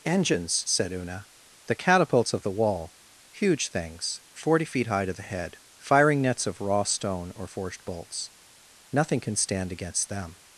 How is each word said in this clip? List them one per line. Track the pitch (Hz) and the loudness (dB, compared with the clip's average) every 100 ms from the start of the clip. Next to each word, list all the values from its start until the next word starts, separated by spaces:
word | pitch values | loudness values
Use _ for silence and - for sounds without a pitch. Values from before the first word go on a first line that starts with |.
'Engines?' | 160 190 170 90 85 - - | 2 2 4 2 0 -2 0
said | - 95 | 0 0
Una. | 90 87 90 104 - - - - | -4 -8 -10 -14 -20 -20 -20 -6
'The | |
catapults | 117 - 185 160 131 107 | 0 4 6 6 4 4
of | 113 | 0
the | 104 | -2
Wall | 95 110 90 82 - - - - | 2 2 0 -6 -14 -20 -20 -20
huge | - 202 151 - | -2 0 2 -2
things | 95 82 85 - - - | -4 -6 -8 -8 -8 -12
forty | - 156 160 | -6 2 2
feet | 160 131 120 | 2 -2 0
high | 98 | 0
to | 95 | 0
the | 90 | -4
head | - 95 85 - - - | -6 -6 -6 -10 -20 -18
firing | - 143 151 143 | 4 6 6 4
nets | 131 120 | 2 0
of | - 87 | -4 -4
raw | 101 101 | 0 0
stone | 101 - 104 90 87 | 2 -2 -2 -4 -6
or | 107 | -10
forged | 92 - 92 - | -10 -6 -8 -8
bolts. | - 87 - - - - - - - - - | -10 -10 -10 -12 -12 -16 -20 -20 -20 -20 -2
Nothing | 131 156 135 | 0 0 -2
can | 113 | -2
stand | 104 - 98 92 | -2 -2 -2 -4
against | 90 92 - - | -8 -6 -6 -6
them. | 101 85 87 - | -8 -10 -14 -20